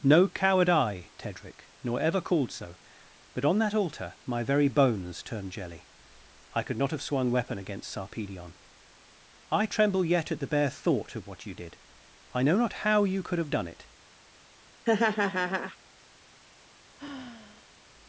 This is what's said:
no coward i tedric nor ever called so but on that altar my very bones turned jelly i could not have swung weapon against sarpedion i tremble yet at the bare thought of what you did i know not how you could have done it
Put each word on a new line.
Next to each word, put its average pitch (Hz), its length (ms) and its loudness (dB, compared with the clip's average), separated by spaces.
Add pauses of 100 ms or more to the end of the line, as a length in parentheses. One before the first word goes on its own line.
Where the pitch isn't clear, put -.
no 156 240 8
coward 185 400 2
i 113 520 0
tedric - 500 -12 (140)
nor 123 180 -2
ever 165 200 0
called 151 300 0
so 90 260 -12 (580)
but 123 100 -2
on 185 140 4
that 214 160 0
altar 175 400 -4 (100)
my 120 180 -2
very 143 240 2
bones 110 540 2
turned 98 300 -8
jelly 85 360 -12 (680)
i 117 100 -2
could 113 140 -4
not 135 120 0
have 143 140 -6
swung 131 280 0
weapon 120 280 -2
against 98 320 -10
sarpedion 95 640 -10 (960)
i 196 160 2
tremble 202 360 2
yet 170 280 2
at 165 80 -4
the 139 80 -4
bare 147 240 2
thought - 440 0
of 101 120 -8
what 98 180 -14
you 101 80 -8
did 87 240 -12 (560)
i 127 80 0
know 147 160 4
not 233 240 0
how 214 220 4
you 190 180 0
could 185 180 -4
have 156 120 -2
done 107 180 -2
it - 200 -16 (4000)